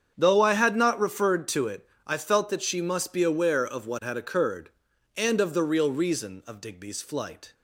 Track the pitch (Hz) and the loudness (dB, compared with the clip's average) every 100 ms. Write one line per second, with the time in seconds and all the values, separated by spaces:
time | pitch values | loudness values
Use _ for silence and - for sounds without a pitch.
0 | _ - 175 202 214 208 233 214 233 208 | _ 2 4 6 4 4 2 4 2 2
1 | 202 - 196 180 151 151 117 95 _ _ | -2 0 0 0 0 -2 -2 -6 _ _
2 | - 151 - 208 202 190 - 180 170 180 | -8 -8 2 2 2 -4 -4 -4 -2 -4
3 | - 175 170 156 170 143 120 123 110 120 | -4 0 2 2 2 2 0 -6 -6 -6
4 | 123 120 - 185 135 90 82 _ _ _ | -4 -6 -4 0 0 -2 -14 _ _ _
5 | _ - 226 220 190 160 156 160 147 135 | _ -4 0 2 2 0 2 2 0 0
6 | 175 139 104 92 120 107 113 90 104 98 | -2 -2 -6 -14 -16 -14 -14 -12 -12 -12
7 | - 143 101 90 - _ | -8 -6 -8 -12 -20 _